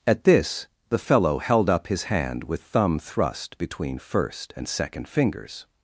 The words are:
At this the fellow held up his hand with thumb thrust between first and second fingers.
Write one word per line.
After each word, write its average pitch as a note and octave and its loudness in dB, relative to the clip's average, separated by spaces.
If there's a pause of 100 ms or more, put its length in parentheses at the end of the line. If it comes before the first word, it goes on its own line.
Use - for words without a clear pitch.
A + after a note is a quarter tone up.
At A2+ 2
this - 4 (220)
the A#2 0
fellow F2 2
held A2 2
up F2 0
his F#2 -2
hand C2 -2
with D#2+ -6
thumb F#2 2
thrust - -4
between C#2+ -6
first - -4
and B1 -8
second - -6
fingers. F#2+ -2 (180)